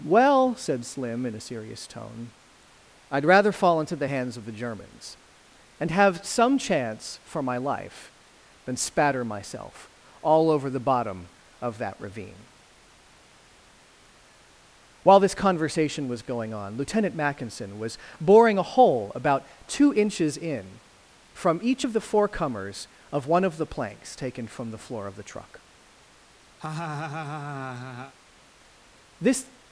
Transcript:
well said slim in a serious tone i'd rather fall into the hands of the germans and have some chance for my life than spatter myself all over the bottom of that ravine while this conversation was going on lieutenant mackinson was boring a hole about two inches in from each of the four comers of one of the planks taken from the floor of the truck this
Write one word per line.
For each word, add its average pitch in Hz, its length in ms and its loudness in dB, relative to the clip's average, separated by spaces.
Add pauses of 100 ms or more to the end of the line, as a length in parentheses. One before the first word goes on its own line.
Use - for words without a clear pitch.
well 254 520 6
said 127 280 -4
slim 123 420 -6
in 113 100 -6
a 110 60 -12
serious 110 480 -12
tone 113 440 -14 (800)
i'd 139 140 -2
rather 196 260 8
fall 170 300 2
into 156 160 -4
the 139 100 -2
hands 127 320 -4
of 113 80 -14
the 113 60 -10
germans 107 680 -12 (640)
and 143 100 -4
have 185 360 2
some 254 320 2
chance 127 680 -4
for - 180 -6
my 127 160 -2
life 123 560 -8 (520)
than 127 120 -6
spatter 143 460 0
myself - 680 -12 (320)
all 160 280 4
over 143 200 0
the 131 100 -4
bottom 110 500 -2 (320)
of 117 180 -6
that 104 200 -8
ravine 98 500 -14 (2500)
while 196 180 10
this 190 160 4
conversation 156 720 0
was 120 140 -6
going 113 320 -6
on 104 240 -10
lieutenant 180 380 -2
mackinson 127 640 -6
was 110 180 -8 (220)
boring 208 380 8
a 180 60 0
hole 139 520 4
about 135 320 0 (200)
two 285 260 4
inches 196 440 0
in 113 440 -8 (520)
from 170 300 0
each 247 220 0
of 247 100 -4
the 220 80 0
four 208 260 2
comers 107 600 -6 (240)
of 143 160 -4
one 170 160 4
of 170 140 -2
the 156 100 -4
planks - 480 -10
taken 123 320 -10
from 117 240 -10
the 110 80 -12
floor 107 280 -10
of 95 80 -12
the 101 80 -16
truck - 400 -18 (3500)
this 240 320 0 (200)